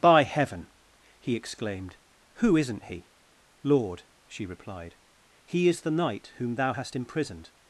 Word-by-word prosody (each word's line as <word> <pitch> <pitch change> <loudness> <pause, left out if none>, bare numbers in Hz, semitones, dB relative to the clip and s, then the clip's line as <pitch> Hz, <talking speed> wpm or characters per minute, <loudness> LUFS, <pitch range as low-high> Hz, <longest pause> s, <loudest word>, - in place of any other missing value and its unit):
"By 165 -3 +11
Heaven," 125 - -1 0.5
he 120 - -1
exclaimed, 95 -5 -7 0.4
"who 225 -8 +6
isn't 125 -10 0
he?" - - -11 0.6
"Lord," 135 -11 +2 0.2
she - - -8
replied, 85 -3 -13 0.5
"he 175 0 +3
is 170 -1 +3
the 165 - -2
knight 165 +1 -1
whom 120 -1 -3
thou 130 -1 +2
hast 135 +1 -6
imprisoned." 125 - -5
130 Hz, 140 wpm, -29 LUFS, 100-155 Hz, 0.6 s, By